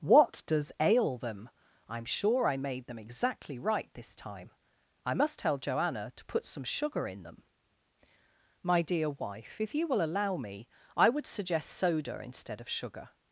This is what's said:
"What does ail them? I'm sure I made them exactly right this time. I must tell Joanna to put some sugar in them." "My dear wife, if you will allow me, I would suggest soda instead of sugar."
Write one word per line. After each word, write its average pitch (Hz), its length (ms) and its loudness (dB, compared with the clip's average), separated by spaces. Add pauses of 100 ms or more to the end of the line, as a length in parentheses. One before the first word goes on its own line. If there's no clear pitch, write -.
"What 226 460 8
does 151 320 0
ail 165 400 4
them? 110 320 -6 (360)
I'm 117 180 -6
sure 226 420 2
I 139 100 2
made 135 300 -4
them 117 100 -8
exactly 120 600 -4
right 180 340 -2
this - 220 -12
time. 101 340 -10 (560)
I 127 80 0
must 233 240 0
tell 147 220 0
Joanna 131 560 -2
to - 100 -14
put - 220 -2
some - 160 -8
sugar 170 440 -2
in 95 180 -8
them." - 200 -16 (1200)
"My 175 180 4
dear 160 300 0
wife, 110 500 -8
if 214 140 -2
you 320 140 0
will 247 120 2
allow 185 360 0
me, 104 320 -8 (280)
I 185 120 6
would 269 180 0
suggest 180 440 -2
soda 151 500 0
instead 110 400 -8
of 117 80 -10
sugar." - 420 -6 (220)